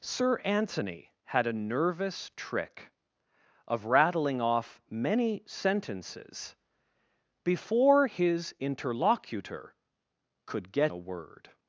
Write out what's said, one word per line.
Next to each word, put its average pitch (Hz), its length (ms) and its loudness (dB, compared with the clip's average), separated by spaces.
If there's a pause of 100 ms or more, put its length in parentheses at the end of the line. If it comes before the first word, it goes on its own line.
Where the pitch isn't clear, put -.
Sir 254 360 0
Anthony 190 720 -2 (140)
had 123 200 0
a 117 80 0
nervous 160 800 -4
trick - 560 -6 (760)
of 113 180 -4
rattling 143 560 4
off 117 480 0
many 202 560 -2
sentences - 1080 -6 (880)
before 262 640 4
his 170 520 0
interlocutor 131 1160 -2 (680)
could 95 260 -6
get 143 220 2
a 90 100 -4
word. 87 520 -12 (200)